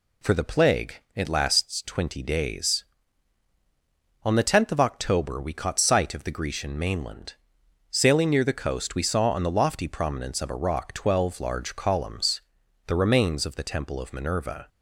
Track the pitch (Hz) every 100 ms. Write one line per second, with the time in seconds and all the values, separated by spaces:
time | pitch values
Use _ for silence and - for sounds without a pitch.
0 | _ _ - 85 78 - 160 67 57 -
1 | _ - 95 80 69 - - - - -
2 | 82 - - 78 67 50 - - _ _
3 | _ _ _ _ _ _ _ _ _ _
4 | _ _ 113 110 - 202 226 147 127 -
5 | - 92 71 67 69 - 92 - - 117
6 | 78 76 - 80 76 - 71 73 87 92
7 | 62 - - - _ _ _ _ _ -
8 | 131 151 165 143 127 - - 64 - 87
9 | - 110 113 82 87 92 151 - 82 -
10 | 78 69 64 64 80 64 87 85 - -
11 | 107 95 90 - 62 62 60 - - 92
12 | 57 55 - - _ _ _ _ - 87
13 | 98 127 95 76 78 - - 82 73 67
14 | 64 67 71 90 69 76 - _